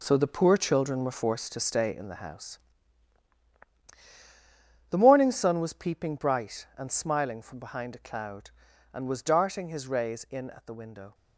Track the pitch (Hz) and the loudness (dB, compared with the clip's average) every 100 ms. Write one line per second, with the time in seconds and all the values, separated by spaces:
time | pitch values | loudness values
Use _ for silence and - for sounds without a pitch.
0 | - 139 139 - 180 196 - 139 135 131 | 2 2 2 4 4 4 4 2 2 -2
1 | 127 - 117 113 - 120 - 117 110 - | -4 -2 -2 -2 -6 -6 -2 0 0 -4
2 | 101 87 82 76 - - _ _ _ _ | -12 -12 -12 -12 -16 -16 _ _ _ _
3 | _ _ _ _ _ _ - _ - - | _ _ _ _ _ _ -20 _ -20 -20
4 | - - - - _ _ _ _ _ 175 | -20 -20 -20 -20 _ _ _ _ _ 6
5 | 240 285 269 - 185 170 165 - 175 170 | 8 10 6 4 2 2 -2 -4 -6 -4
6 | 165 147 147 127 104 - - - 131 - | -6 -2 0 0 -2 -14 -16 -12 -6 -6
7 | 156 147 139 113 - 127 113 127 120 117 | -2 -2 -2 -6 -12 -16 -10 -10 -10 -12
8 | - 113 107 101 - _ _ _ _ 127 | -10 -8 -8 -12 -16 _ _ _ _ -10
9 | 131 127 - 156 190 196 175 160 131 131 | -6 -4 2 2 2 -4 -8 -10 -4 -2
10 | 117 117 - 131 127 - - 113 113 104 | -2 -6 -10 -10 -10 -14 -14 -14 -14 -16
11 | 98 _ _ | -18 _ _